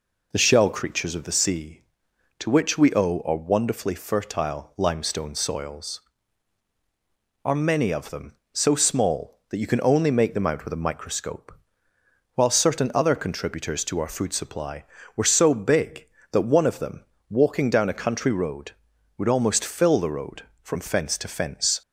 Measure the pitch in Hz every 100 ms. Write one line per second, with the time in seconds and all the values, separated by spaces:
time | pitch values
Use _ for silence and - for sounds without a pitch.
0 | _ _ _ - - 120 98 - 82 -
1 | 87 82 76 - - 85 78 80 _ _
2 | _ _ _ _ - 143 160 - 147 104
3 | 92 87 - 80 80 104 117 - 98 90
4 | - 107 - - 78 73 73 - 92 80
5 | 78 - 76 73 - 80 71 76 - -
6 | _ _ _ _ _ _ _ _ _ _
7 | _ _ _ _ - 147 156 160 110 78
8 | - 73 69 _ _ - - 143 - 131
9 | 98 73 - _ _ 104 107 120 127 151
10 | 160 120 113 104 90 73 - 82 82 76
11 | - - 73 76 - - _ _ _ _
12 | _ _ _ - 123 - 170 - 131 -
13 | 160 143 92 - 85 82 - 73 - 87
14 | 78 - 90 - - - 73 73 _ -
15 | - - 110 - 165 120 98 151 - -
16 | _ _ _ 104 107 156 147 - 71 -
17 | _ _ _ 110 143 - 131 113 104 -
18 | - 117 135 98 82 71 71 _ _ _
19 | _ - 101 131 117 - - - 170 135
20 | 85 73 67 - - _ - 85 - 101
21 | 78 - - - 78 - - - _